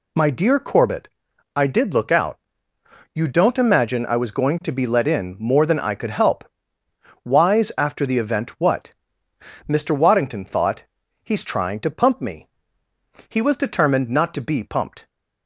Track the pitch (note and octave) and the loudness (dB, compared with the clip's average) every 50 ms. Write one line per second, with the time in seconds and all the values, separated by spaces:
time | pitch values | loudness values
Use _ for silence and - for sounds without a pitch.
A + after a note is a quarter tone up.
0 | _ _ _ E3 D#3 D3+ C3 A2+ F3+ A#3 C4+ C#4 - - - E3+ C3 G#2 F#2 D#2+ | _ _ _ 0 0 0 0 0 0 0 0 0 -2 2 2 4 4 4 0 -8
1 | - - _ _ _ _ _ _ _ _ _ C#3+ C#3+ C#3 C3 G#3 C4+ G#3 C#3 A#2 | -10 -16 _ _ _ _ _ _ _ _ _ 0 0 0 2 0 -2 0 0 -2
2 | G#2+ - E3 E3 F#2+ D2 - _ _ _ _ _ _ _ _ _ _ _ - - | 0 2 0 0 0 -2 -8 _ _ _ _ _ _ _ _ _ _ _ -20 -20
3 | - _ _ D#3 D#3+ C#3+ - E3+ F3+ A#3+ A#3+ - B3 A#3 G3 C#3+ A#2+ A2+ B2+ A#2+ | -20 _ _ -4 -4 0 2 2 2 2 2 2 2 2 2 2 2 0 -2 -4
4 | A#2+ - A#2 A#2+ B2 A2+ - C3+ B2+ C3+ E3 E3+ - D#3+ C3 C3 B2+ A2+ A#2 A#2+ | -2 -2 -2 -2 -2 -2 -2 -2 0 0 -2 -2 -4 -6 -4 -4 -2 0 0 0
5 | A2+ D3+ D#3+ A#2 F#2 F2+ F#2 G2 G#2+ A#2 C3 D3 D#3 D3+ D#3+ D3+ - G#2 G#2 - | 2 2 -2 -2 -4 -6 -8 -8 -2 2 2 2 4 2 0 -2 -2 -4 -6 -6
6 | - G#2+ G#2 F3+ A3 E3 - - - - _ _ _ _ _ _ _ _ _ _ | -8 -8 -2 0 2 0 0 -2 -8 -20 _ _ _ _ _ _ _ _ _ _
7 | _ - - _ _ B2 B2+ D3 E3 F#3 G#3 A3+ A3 - - - C#3+ D3 - - | _ -20 -20 _ _ 2 4 4 4 4 4 2 2 0 -2 -2 -4 -4 -2 -4
8 | C#3+ B2+ C3 A#2+ A2 G#2+ A#2 G#2 A#2 - - _ E3 F3+ G#2 - _ - _ _ | -2 0 0 -2 0 0 -2 -2 -2 -6 -6 _ 0 0 0 0 _ -16 _ _
9 | _ _ _ _ _ _ _ _ - - - - - - D3 D3+ - - D#3 C3+ | _ _ _ _ _ _ _ _ -20 -20 -20 -18 -4 -2 -2 -2 0 -2 0 2
10 | D3+ F3 A3 G3+ C#3+ - - G#2 F#2 - - F#2+ E2+ F#2+ A2 - _ _ _ _ | 4 4 4 2 0 -4 -6 -10 -10 -4 -2 0 0 0 -2 -4 _ _ _ _
11 | _ _ _ _ _ - A3 F#3+ - - - G#2 F#2 F2+ G2+ G#2+ - D#3+ - - | _ _ _ _ _ -6 -6 -4 -4 -4 -4 -4 -4 -4 -6 -6 -6 -8 -2 0
12 | A#3 C4 B3 - C3+ G#2 E2 D#2 - _ _ _ _ _ _ _ _ _ _ _ | 0 0 0 -2 -8 -10 -10 -12 -18 _ _ _ _ _ _ _ _ _ _ _
13 | _ _ _ - - _ - A3 A3 C#4+ C#4+ - C#4 A3+ - - D#3+ C#3+ C#3 C3 | _ _ _ -20 -20 _ -4 -2 0 0 0 0 -4 -4 0 0 2 2 2 0
14 | C3 A2+ A#2+ D3 E3 D#3+ - - A#2+ - D#3+ B2 G2+ _ - C#3 F2+ - _ - | -2 0 0 -2 -2 -2 -4 -10 -6 -4 -4 -4 -4 _ -4 -6 -6 -6 _ -20
15 | - _ _ _ _ _ _ _ _ | -20 _ _ _ _ _ _ _ _